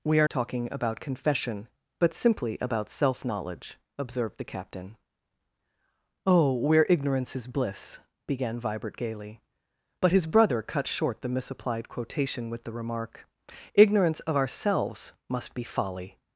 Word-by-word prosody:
"We 155 Hz, 0 st, +4 dB
are 150 Hz, -, +7 dB
talking 120 Hz, -2 st, -2 dB
about 115 Hz, -5 st, -2 dB
confession, 125 Hz, -6 st, -2 dB, 0.3 s
but 170 Hz, -1 st, +3 dB
simply 165 Hz, -, +1 dB
about 115 Hz, -4 st, -2 dB
self 135 Hz, -3 st, +1 dB
knowledge," 100 Hz, -7 st, -6 dB, 0.2 s
observed 120 Hz, -5 st, -4 dB
the -, -, -5 dB
captain. 95 Hz, +4 st, -10 dB, 1.3 s
"Oh, 165 Hz, -8 st, +6 dB
where 155 Hz, +5 st, +5 dB
ignorance 140 Hz, -7 st, +2 dB
is 125 Hz, -2 st, -5 dB
bliss," 125 Hz, -6 st, -3 dB, 0.3 s
began 125 Hz, -4 st, -2 dB
Vibert 110 Hz, -2 st, -5 dB
gaily; 110 Hz, -2 st, -7 dB, 0.6 s
but 180 Hz, -2 st, +4 dB
his 185 Hz, -4 st, +4 dB
brother 205 Hz, -, +5 dB
cut -, -, -3 dB
short -, -, -1 dB
the -, -, -4 dB
misapplied 125 Hz, -2 st, -4 dB
quotation 120 Hz, -1 st, -4 dB
with 115 Hz, 0 st, -7 dB
the 115 Hz, -, -9 dB
remark, 115 Hz, 0 st, -6 dB, 0.5 s
"Ignorance 200 Hz, -6 st, +7 dB
of 160 Hz, -2 st, -2 dB
ourselves 140 Hz, +9 st, 0 dB
must 125 Hz, 0 st, -4 dB
be 120 Hz, -, -4 dB
folly." 95 Hz, -3 st, -5 dB
125 Hz, 140 wpm, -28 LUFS, 115-145 Hz, 1.3 s, are